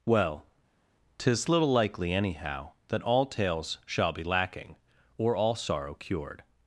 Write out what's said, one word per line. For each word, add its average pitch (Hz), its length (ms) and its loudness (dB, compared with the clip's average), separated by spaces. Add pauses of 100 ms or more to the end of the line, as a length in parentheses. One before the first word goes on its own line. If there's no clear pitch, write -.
Well, 92 400 2 (720)
'tis 120 300 2
little 160 240 4
likely 101 400 2
anyhow 78 600 -2 (160)
that 107 140 -2
all 127 240 2
tales 87 600 -2
shall 90 260 0
be 80 120 -8
lacking, 90 520 -2 (420)
or 113 180 0
all 110 180 2
sorrow 73 400 -4
cured." - 480 -8 (240)